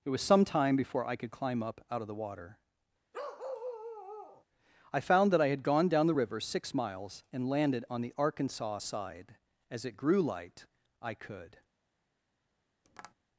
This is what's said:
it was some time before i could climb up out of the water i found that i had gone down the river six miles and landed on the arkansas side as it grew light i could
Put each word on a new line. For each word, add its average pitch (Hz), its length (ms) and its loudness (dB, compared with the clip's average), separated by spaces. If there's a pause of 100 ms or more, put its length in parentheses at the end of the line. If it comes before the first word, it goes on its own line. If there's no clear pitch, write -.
it 147 60 -4
was 131 120 0
some 196 240 8
time 139 300 4
before 127 300 0
i 120 100 -4
could 120 140 -8
climb 123 320 -2
up 110 300 -8
out 117 100 -2
of 110 60 -6
the 104 80 -8
water 101 420 -10 (2250)
i 139 80 -2
found 190 320 4
that 170 100 4
i 143 80 4
had 139 120 0
gone 147 260 4
down 160 200 4
the 165 80 4
river 117 260 0
six - 360 -6
miles 101 580 -6
and 127 180 -4
landed 139 400 0
on 120 120 -4
the 120 160 -6
arkansas 131 600 -2
side 95 580 -8 (340)
as 117 160 -8
it 110 120 -8
grew 170 240 4
light 90 440 -4 (360)
i 117 120 -6
could - 460 -14 (1800)